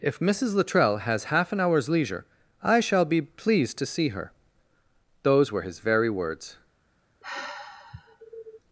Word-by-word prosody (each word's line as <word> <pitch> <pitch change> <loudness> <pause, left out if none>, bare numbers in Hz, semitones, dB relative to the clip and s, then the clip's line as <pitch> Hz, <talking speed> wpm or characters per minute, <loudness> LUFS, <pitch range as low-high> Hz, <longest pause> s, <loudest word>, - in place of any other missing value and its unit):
'If 145 - -3
Missus 205 +5 0
Luttrell 180 - +3
has 110 0 -3
half 170 +4 +1
an 210 - -3
hour's 170 -6 +2
leisure 160 -4 -1 0.4
I 230 +2 +5
shall 200 -6 +3
be 165 +1 +1
pleased 160 - -1
to 135 - -3
see 160 -1 -1
her,' - - -10 0.9
those 140 0 +4
were - - -3
his 90 -4 -11
very 110 +3 +2
words." 95 -4 -7
160 Hz, 140 wpm, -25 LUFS, 115-185 Hz, 0.9 s, I